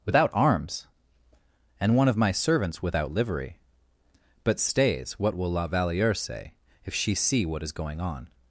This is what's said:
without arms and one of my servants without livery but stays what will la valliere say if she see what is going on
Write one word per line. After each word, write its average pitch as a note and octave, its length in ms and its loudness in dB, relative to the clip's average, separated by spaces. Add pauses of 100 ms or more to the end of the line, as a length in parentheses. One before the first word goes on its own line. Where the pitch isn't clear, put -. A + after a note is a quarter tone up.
without C#3+ 280 4
arms G2+ 540 2 (920)
and G#2+ 160 4
one C3+ 120 6
of A#2 100 2
my G#2+ 140 4
servants G#2 500 0
without D#2+ 300 -2
livery E2+ 460 -4 (840)
but A2 160 2
stays F#2 600 0
what G2 160 0
will F2+ 160 -2
la E2+ 160 -2
valliere F2+ 480 0
say - 380 -10 (320)
if F#2 100 -8
she - 180 -2
see A2 320 0
what D#2+ 160 -4
is D2+ 100 -6
going D#2 300 -6
on D2 300 -6 (180)